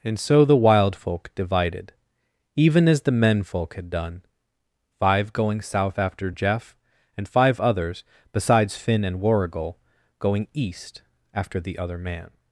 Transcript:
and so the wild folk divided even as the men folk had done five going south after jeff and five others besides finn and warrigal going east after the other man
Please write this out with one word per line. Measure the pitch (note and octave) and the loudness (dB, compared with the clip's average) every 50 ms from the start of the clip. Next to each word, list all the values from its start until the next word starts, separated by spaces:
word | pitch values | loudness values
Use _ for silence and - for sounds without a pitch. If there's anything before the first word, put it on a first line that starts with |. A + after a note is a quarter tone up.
| - | -4
and | A2+ A2 G#2+ | -6 -6 -6
so | - - D3 D3 D3 | 0 4 6 6 6
the | C#3 D3 | 6 6
wild | B2+ A2+ A2 A2 G#2 G2 G2+ F#2+ | 6 6 6 6 6 4 2 0
folk | - - F2+ F2 E2+ _ - _ | -4 -6 -8 -8 -6 _ -12 _
divided | - F#2+ F2+ F#2+ F2+ F2 F2 E2+ F#2+ F#2+ - _ _ _ _ _ _ _ _ _ _ _ _ _ | -8 -4 -2 0 0 0 -2 -4 -8 -14 -16 _ _ _ _ _ _ _ _ _ _ _ _ _
even | C#3+ D3+ D#3+ D3+ F3 E3+ | 2 2 4 4 4 4
as | E3 D#3+ C#3+ | 4 4 2
the | _ C#3+ | _ 0
men | B2+ A#2 A2+ A2 G#2+ G#2 F#2+ | 2 2 2 2 2 0 -2
folk | - - F2+ E2+ - - | -4 -6 -6 -6 -6 -10
had | G2 F2+ F2 | -14 -10 -6
done | F2 E2+ E2 E2 E2+ F2+ _ _ _ _ _ _ _ _ _ _ _ _ _ _ _ | -6 -6 -6 -6 -10 -14 _ _ _ _ _ _ _ _ _ _ _ _ _ _ _
five | _ G2+ F#2+ G2 G2+ G#2 G#2+ _ | _ 2 2 2 2 0 -4 _
going | - A2 G#2+ G#2 G#2+ | -2 -2 -2 -2 -4
south | F#2+ - - G2+ G2 G2 - - | -8 -6 -4 -2 -2 -2 -2 -4
after | G2 F#2 - - G2 F2+ | -4 -4 -4 -6 -8 -8
jeff | D#2+ - G2 G2 G#2+ A#2 - - _ _ _ _ _ _ _ _ _ | -6 -2 -2 -2 -2 -2 -6 -14 _ _ _ _ _ _ _ _ _
and | - G2+ | -12 -12
five | - _ B2+ B2+ C3+ B2+ - | 0 _ 4 4 4 2 2
others | G2+ A#2+ A2 F#2 E2+ E2+ F2+ - _ _ _ _ _ _ | 0 0 0 0 -4 -6 -8 -10 _ _ _ _ _ _
besides | - G#2+ - - A#2+ A2+ G#2+ G2+ - | -6 -4 2 4 4 4 4 0 -4
finn | - - - A2+ A2 G2+ | -8 -2 -2 0 0 0
and | F#2 F2+ F#2 | -4 -6 -2
warrigal | G2 A2 A2+ G#2 F#2 E2+ D#2 E2+ D#2+ E2 - _ _ _ _ _ _ _ _ _ | 0 0 0 0 0 -4 -6 -8 -8 -8 -10 _ _ _ _ _ _ _ _ _
going | - G2+ G2+ G#2 G#2+ _ _ | -2 -2 -2 -2 -4 _ _
east | D3+ B2+ F#2 F2 - - - _ - _ _ _ _ _ _ _ | -6 -6 -6 -8 -12 -18 -20 _ -20 _ _ _ _ _ _ _
after | G#2 F#2+ - - F#2+ | -8 -8 -6 -8 -8
the | E2+ F#2+ E2+ - | -8 -8 -8 -8
other | F2+ F2 F2 | -10 -10 -10
man | F2 F2+ F2+ F2 E2+ E2 D#2+ _ _ _ _ | -10 -10 -10 -10 -10 -14 -18 _ _ _ _